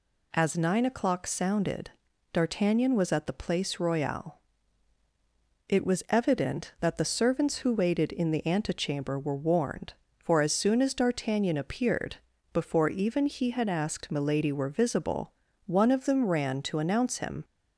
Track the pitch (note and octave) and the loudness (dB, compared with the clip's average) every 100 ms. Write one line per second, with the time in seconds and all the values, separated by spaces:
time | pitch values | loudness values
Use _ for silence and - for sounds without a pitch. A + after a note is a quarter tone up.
0 | _ _ _ - D#3+ F3 E3 G#3 B3+ B3+ | _ _ _ 0 0 0 0 2 0 0
1 | F#3+ F3+ - - F3+ G#3 F3 - - _ | -2 -2 -4 -4 0 0 -2 -4 -8 _
2 | _ _ _ F3 E3 - G3+ A3+ C4 A#3+ | _ _ _ 0 0 2 2 4 2 2
3 | F3+ D3+ - - - F3 F#3+ - F3 E3 | 2 0 -2 -8 -4 -2 -2 -2 0 0
4 | C#3 - D#3+ - _ _ _ _ _ _ | 0 -4 -10 -18 _ _ _ _ _ _
5 | _ _ _ _ _ _ - G3 F3+ F#3 | _ _ _ _ _ _ -2 0 2 -2
6 | - A3 C4 B3+ C3+ C#3 - _ E3 - | 2 0 2 2 0 -4 -8 _ -4 0
7 | D#3 - A#3 C4 D4 - B3+ G#3+ F3 E3+ | -4 2 0 2 -2 0 -2 2 2 2
8 | D#3 - E3 D#3 D#3+ F#3+ - - - C#3+ | 0 0 0 0 0 0 -2 -4 -4 -4
9 | C3+ C#3 C#3+ C#3 D#3 E3+ C3+ - - - | -4 -6 -4 -4 0 2 0 -6 -12 -18
10 | _ _ - D#3+ D3+ - G3+ A#3 C4+ - | _ _ 2 2 4 2 2 2 0 2
11 | B3 A#3+ - G#3+ G3 D3 C3+ - A#3+ - | 0 0 -2 0 0 0 -4 -2 0 0
12 | - - _ _ _ E3+ - E3 D#3 F#3+ | -4 -10 _ _ _ -4 0 2 2 0
13 | G#3 C#4+ C#4+ - B3 B3 G#3+ E3+ D#3 - | -2 0 0 0 -2 0 0 0 -2 -6
14 | - D3 C#3+ D3+ D3+ C#3+ C3+ D3 A#3+ F3+ | -4 -2 2 2 0 -2 -2 2 2 2
15 | - - - _ _ _ - F3 A3+ C4 | -2 -4 -6 _ _ _ -2 2 4 4
16 | C4+ C4+ A3+ E3 C#3 C3+ - D#3 D#3+ G#3+ | 2 2 2 2 0 -2 -4 -2 0 0
17 | B3 - - C#3 - _ _ | 0 -2 -6 -8 -12 _ _